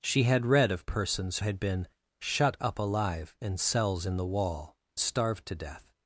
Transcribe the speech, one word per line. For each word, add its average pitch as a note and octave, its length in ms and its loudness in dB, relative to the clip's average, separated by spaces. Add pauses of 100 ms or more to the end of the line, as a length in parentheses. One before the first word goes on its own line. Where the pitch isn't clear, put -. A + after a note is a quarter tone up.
She - 200 2
had A#2+ 240 4
read B2+ 240 6
of F#2 160 -4
persons F#2+ 560 -2
had G2+ 180 -2
been F#2 300 -2 (320)
shut - 400 0
up A2+ 180 -4
alive G2+ 600 -2
in F#2+ 160 -2
cells G2 480 0
in F#2 120 0
the F2+ 100 -2
wall, F2+ 500 -2 (220)
starved A2+ 480 -2
to F#2+ 80 -6
death. D#2 380 -12 (120)